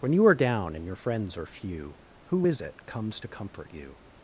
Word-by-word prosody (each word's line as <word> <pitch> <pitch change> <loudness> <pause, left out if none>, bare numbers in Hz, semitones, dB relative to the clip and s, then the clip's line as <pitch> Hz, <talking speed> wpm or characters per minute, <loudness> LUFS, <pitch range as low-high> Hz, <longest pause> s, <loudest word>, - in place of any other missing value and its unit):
When 135 +3 +1
you 205 +6 +7
are 205 -4 +11
down 115 - +1
and 80 - -9
your 90 +2 -8
friends 110 -2 -3
are - - -7
few, 75 -6 -10 0.3
Who 180 0 +3
is 165 -7 +2
it - - -12
comes 110 -2 -5
to - - -8
comfort 100 -2 -13
you? 70 -5 -16
110 Hz, 225 wpm, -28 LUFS, 85-135 Hz, 0.3 s, are